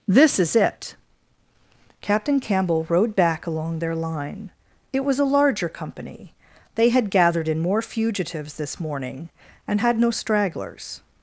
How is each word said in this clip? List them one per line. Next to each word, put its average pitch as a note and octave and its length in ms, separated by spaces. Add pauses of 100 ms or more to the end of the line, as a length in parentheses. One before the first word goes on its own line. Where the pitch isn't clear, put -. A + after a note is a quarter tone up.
"This C4+ 320
is E3+ 160
it!" - 400 (1040)
Captain A#3+ 380
Campbell F3 500
rode G#3 260
back E3 300
along D#3+ 340
their E3 160
line. D#3+ 540 (420)
It C4+ 140
was C#4 140
a C#4+ 60
larger C#4 440
company; - 600 (440)
they A3+ 140
had A3+ 220
gathered E3+ 360
in D#3+ 120
more F#3 220
fugitives F#3+ 760
this - 240
morning C#3 500 (380)
and G#3 140
had A3+ 200
no A#3 120
stragglers. F#3+ 920 (220)